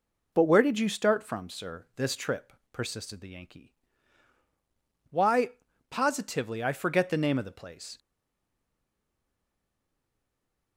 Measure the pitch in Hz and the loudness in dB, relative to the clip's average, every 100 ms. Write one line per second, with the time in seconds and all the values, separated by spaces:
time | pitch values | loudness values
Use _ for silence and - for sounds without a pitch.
0 | _ _ _ - 165 180 285 214 220 - | _ _ _ 2 8 8 6 2 -2 2
1 | 208 214 - 104 90 - 95 85 - - | 2 2 -2 -10 -8 -12 -12 -12 -14 -6
2 | 131 - - 101 _ _ _ - 117 107 | -4 -4 -4 -4 _ _ _ -8 -8 -8
3 | - 98 95 92 90 - - _ _ _ | -12 -14 -14 -16 -16 -20 -20 _ _ _
4 | _ _ _ _ _ _ _ _ _ _ | _ _ _ _ _ _ _ _ _ _
5 | _ 147 202 247 240 - _ _ _ - | _ 0 4 4 0 -6 _ _ _ -2
6 | 277 277 208 151 110 113 123 143 180 180 | 0 0 -4 -4 -4 -2 -2 -2 0 2
7 | 180 160 147 135 95 - 92 85 - - | 2 0 2 0 -4 -12 -18 -16 -18 -18
8 | _ _ _ _ _ _ _ _ _ _ | _ _ _ _ _ _ _ _ _ _
9 | _ _ _ _ _ _ _ _ _ _ | _ _ _ _ _ _ _ _ _ _
10 | _ _ _ _ _ _ _ | _ _ _ _ _ _ _